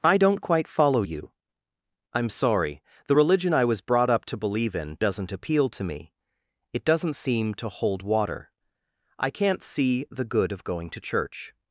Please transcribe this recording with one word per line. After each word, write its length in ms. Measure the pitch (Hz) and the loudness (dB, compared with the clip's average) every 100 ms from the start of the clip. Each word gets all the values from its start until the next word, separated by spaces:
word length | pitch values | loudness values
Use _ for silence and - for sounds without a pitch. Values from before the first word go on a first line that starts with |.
I 140 | 160 190 | 4 4
don't 240 | 196 196 | 4 2
quite 260 | - 165 156 | 0 0 0
follow 360 | - 147 131 | 2 4 4
you."" 320 | 95 76 - _ _ _ _ _ _ _ _ | 0 -6 -10 _ _ _ _ _ _ _ _
I'm 160 | 120 117 | -4 -2
sorry. 540 | - 131 104 78 73 _ _ - | 0 2 2 0 -4 _ _ 2
The 100 | |
religion 380 | 143 151 185 180 | 4 6 4 2
I 120 | 151 | 2
was 160 | 120 113 | 2 0
brought 280 | - 120 123 | 2 2 4
up 160 | 117 - | 0 -2
to 100 | 107 | -4
believe 380 | 107 107 117 | -2 0 -2
in 220 | 92 76 78 | -4 -6 -2
doesn't 340 | 107 98 92 | -2 0 -6
appeal 360 | 98 - 151 135 | -8 -2 0 0
to 120 | - | -2
me. 300 | 95 76 - _ _ _ _ _ _ | -6 -6 -12 _ _ _ _ _ _
It 120 | 127 | -4
doesn't 300 | - 160 170 | 0 0 0
seem 400 | 143 - 117 110 | -4 -2 0 0
to 140 | 101 110 | -4 -8
hold 340 | - 110 95 | -2 -2 -2
water. 480 | 98 110 101 80 - _ _ _ _ _ _ - | -2 0 0 -6 -12 _ _ _ _ _ _ -6
I 120 | 139 | -6
can't 320 | - 202 185 | 0 -2 0
see 420 | - - 131 123 139 | -4 -2 0 0 -4
the 140 | 117 | -8
good 280 | 117 117 92 | -2 0 0
of 100 | 95 | -4
going 280 | - 87 85 | -6 -6 -6
to 100 | - | -10
church. 540 | - 107 71 - - _ _ | -6 -4 -4 -10 -18 _ _